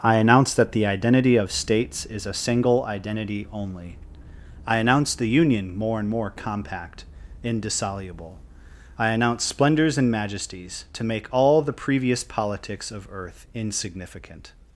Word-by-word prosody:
I 115 -1 +5
announce 125 +4 +6
that - - +3
the 110 -2 +1
identity 120 +6 +4
of 100 -5 +1
States 115 +2 -1
is 105 -3 -10
a 100 - -7
single 120 +6 +2
identity 105 0 -6
only, 90 -4 -10 0.7
I 115 0 +2
announce 130 +5 +3
the 120 - -2
Union 115 - +2
more 110 +1 -2
and 105 -1 -4
more 110 -2 -3
compact, 105 -2 -9 0.4
indissoluble, 100 -7 -5 0.6
I 115 -1 +1
announce 120 +1 +1
splendors 155 +1 +3
and 130 -3 +3
majesties 100 -4 -6
to - - -8
make 110 -1 -4
all 135 +4 +5
the 145 -2 -4
previous 130 -3 -1
politics 105 -3 -6
of 105 -3 -14
earth 90 -3 -14
insignificant. 105 -5 -8
110 Hz, 140 wpm, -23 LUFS, 100-120 Hz, 0.7 s, announce